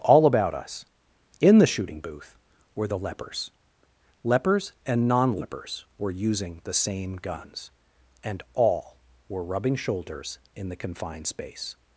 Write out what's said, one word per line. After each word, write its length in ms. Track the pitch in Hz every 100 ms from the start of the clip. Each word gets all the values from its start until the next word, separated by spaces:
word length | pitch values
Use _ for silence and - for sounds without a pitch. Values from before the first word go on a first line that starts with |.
All 220 | - 143
about 300 | 156 120 92
us, 300 | 73 - - - _ _ _ _ _
in 180 | 170 220
the 80 | 165
shooting 360 | - 87 78
booth, 360 | 78 73 - _ _ _ _ -
were 100 | 107
the 140 | 98
lepers. 500 | 92 - 62 - - _ _ _ _ _ _ _
Lepers 500 | 117 120 190 202 - _ -
and 220 | 120 120
non 260 | 123 127
lepers 520 | 92 - - - - - -
were 140 | 101
using 500 | 92 107 104 90 85 -
the 80 |
same 420 | - - 95 92 92
guns, 560 | 95 80 - - - _ _ _ _ _
and 200 | 110 98 -
all 440 | - 110 85 - _ _ _ _
were 160 | 92
rubbing 320 | 87 95 117 135
shoulders 640 | - 95 82 73 - - _ -
in 140 | 95
the 60 | 87
confined 500 | 95 85 85 80 80
space. 520 | - 71 - - - _